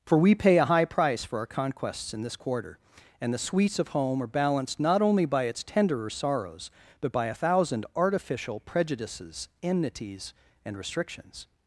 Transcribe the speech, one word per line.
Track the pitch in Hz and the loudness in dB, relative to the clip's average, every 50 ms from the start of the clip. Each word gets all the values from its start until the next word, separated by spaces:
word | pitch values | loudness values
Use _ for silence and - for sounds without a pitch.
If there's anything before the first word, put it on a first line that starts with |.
| _ | _
For | - 165 | 4 4
we | 156 170 202 214 | 6 8 6 6
pay | 208 - 196 180 | 6 6 6 6
a | 170 143 | 6 6
high | 120 170 165 165 | 6 4 2 2
price | 165 - - 165 147 123 110 - | 2 2 0 2 2 0 -2 -6
for | - - 107 | -6 -6 -6
our | 110 | -6
conquests | - - - 135 135 135 - - 104 - - - - - | -4 -4 -4 -4 -4 -4 -4 -6 -6 -6 -8 -12 -10 -8
in | 110 | -8
this | 113 120 - | -8 -8 -10
quarter, | - - 135 127 120 98 85 78 _ _ _ _ - - - _ _ | -8 -6 -6 -6 -6 -6 -10 -18 _ _ _ _ -20 -20 -20 _ _
and | 123 120 123 | -4 -4 -4
the | |
sweets | 120 - - - 190 202 202 - | -4 -4 0 2 2 2 2 2
of | - 165 - | -2 -4 0
home | - 151 135 131 131 131 | 0 -2 0 0 0 -2
are | 123 | -4
balanced | 110 - 143 143 143 143 139 131 - - - | -2 0 0 2 2 2 0 -2 -4 -4 -2
not | 147 160 180 208 | 2 2 4 4
only | 214 208 208 196 175 | 4 4 4 4 2
by | 143 143 135 127 | 2 0 0 0
its | 117 117 - | -2 -4 -6
tenderer | - - - 208 208 185 147 117 110 107 | -12 -2 2 2 2 2 2 -2 -4 -6
sorrows, | - - - 139 143 127 98 87 80 92 - - _ - - - - _ | -6 -4 -2 -2 -2 -2 -4 -6 -12 -16 -18 -18 _ -20 -20 -20 -10 _
but | - 131 | -6 -2
by | - 127 117 | 0 0 -2
a | 113 | -2
thousand | 110 - - 165 180 185 175 - 135 113 104 - _ | -4 -2 0 2 2 2 2 2 -2 -4 -4 -4 _
artificial | 160 180 196 202 180 - - 143 113 - - 107 107 | 0 2 2 2 -2 -2 -4 -6 -6 -4 -8 -8 -10
prejudices, | _ - - 170 170 156 143 110 113 101 - - 92 82 80 - - _ _ _ - | _ -2 0 0 0 0 -2 -6 -6 -10 -10 -14 -14 -14 -12 -14 -14 _ _ _ -4
enmities, | 175 185 180 160 123 _ - 113 101 98 95 - - _ _ _ _ _ _ _ | -2 0 0 0 -2 _ -8 -10 -10 -10 -12 -14 -16 _ _ _ _ _ _ _
and | 101 104 | -10 -10
restrictions. | 98 95 - - 170 170 - - - - 95 - - - _ _ _ _ | -8 -10 -6 -6 -6 -6 -6 -10 -18 -18 -20 -20 -20 -20 _ _ _ _